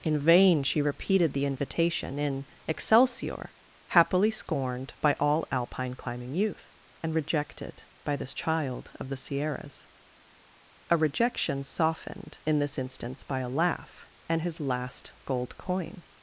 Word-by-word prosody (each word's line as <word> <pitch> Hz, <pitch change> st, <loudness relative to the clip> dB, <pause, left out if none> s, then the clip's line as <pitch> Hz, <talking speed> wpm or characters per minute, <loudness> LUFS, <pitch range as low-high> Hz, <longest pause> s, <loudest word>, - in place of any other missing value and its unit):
In 155 Hz, -2 st, +1 dB
vain 170 Hz, 0 st, +7 dB
she 145 Hz, +2 st, +2 dB
repeated 160 Hz, +3 st, +2 dB
the 140 Hz, 0 st, 0 dB
invitation 140 Hz, +2 st, -1 dB
in 140 Hz, -2 st, -2 dB, 0.2 s
"Excelsior," 235 Hz, +9 st, +4 dB, 0.3 s
happily 185 Hz, +4 st, +5 dB
scorned 135 Hz, -, -3 dB
by 150 Hz, -1 st, +4 dB
all 150 Hz, +2 st, +2 dB
Alpine 125 Hz, 0 st, -3 dB
climbing 125 Hz, 0 st, -7 dB
youth, 205 Hz, +5 st, -2 dB, 0.3 s
and 160 Hz, 0 st, -2 dB
rejected 155 Hz, -1 st, -3 dB, 0.2 s
by 145 Hz, -, -1 dB
this 135 Hz, -1 st, -4 dB
child 155 Hz, -6 st, -2 dB
of -, -, -7 dB
the 135 Hz, -, -4 dB
Sierras, 140 Hz, +2 st, -4 dB, 1.0 s
a 170 Hz, -, +6 dB
rejection 155 Hz, -, +1 dB
softened 160 Hz, +3 st, 0 dB
in 155 Hz, -1 st, +3 dB
this 145 Hz, 0 st, -1 dB
instance 130 Hz, -1 st, -4 dB
by 130 Hz, -2 st, -3 dB
a 125 Hz, -, -4 dB
laugh 165 Hz, +7 st, -2 dB, 0.2 s
and 165 Hz, -1 st, +1 dB
his 170 Hz, -2 st, -2 dB
last 125 Hz, -2 st, -3 dB
gold 125 Hz, -2 st, -3 dB
coin. 185 Hz, 0 st, -4 dB
150 Hz, 135 wpm, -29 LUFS, 135-165 Hz, 1.0 s, vain